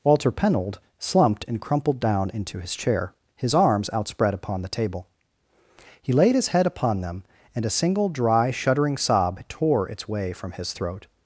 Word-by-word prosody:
Walter 150 0 +5
Pennold 100 - 0 0.2
slumped 105 0 +3
and 115 -2 -5
crumpled 145 -2 0
down 100 -5 0
into 100 -4 -7
his 90 -1 -5
chair, - - -1 0.2
his 125 - -2
arms 105 -1 +4
outspread 105 -1 0
upon 95 0 -6
the 95 - -8
table. 95 -5 -4 0.9
He 130 - -2
laid 220 - +6
his 255 - +2
head 180 +1 +3
upon 115 - -1
them, 90 +1 -8 0.3
and 115 -2 -3
a 110 - +1
single 195 +4 +2
dry, 115 -5 +3
shuddering 135 +3 +1
sob 90 -7 +2
tore 155 -2 +1
its 110 - -10
way 100 -4 -4
from 90 0 -11
his 90 -1 -6
throat. 90 +3 -7
110 Hz, 175 wpm, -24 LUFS, 95-145 Hz, 0.9 s, laid